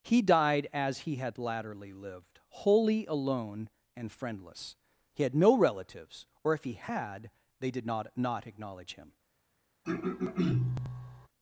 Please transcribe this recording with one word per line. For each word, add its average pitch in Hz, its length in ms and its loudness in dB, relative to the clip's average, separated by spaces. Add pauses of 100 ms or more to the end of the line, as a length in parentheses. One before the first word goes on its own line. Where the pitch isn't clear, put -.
He 240 180 6
died 151 520 4
as 139 260 0
he 151 180 -4
had 123 200 -6
latterly 110 560 -6
lived 95 560 -14
wholly 220 580 4
alone 120 640 -2 (260)
and 117 160 -10
friendless. 98 680 -10 (360)
He 147 100 -2
had 127 120 0
no 202 220 8
relatives 98 720 0 (160)
or 156 100 2
if 147 120 -4
he 123 80 -4
had 110 580 -8 (280)
they 131 120 -2
did 117 140 -6
not 110 320 -4
not 120 300 -2
acknowledge 98 480 -14
him. 76 180 -20 (2250)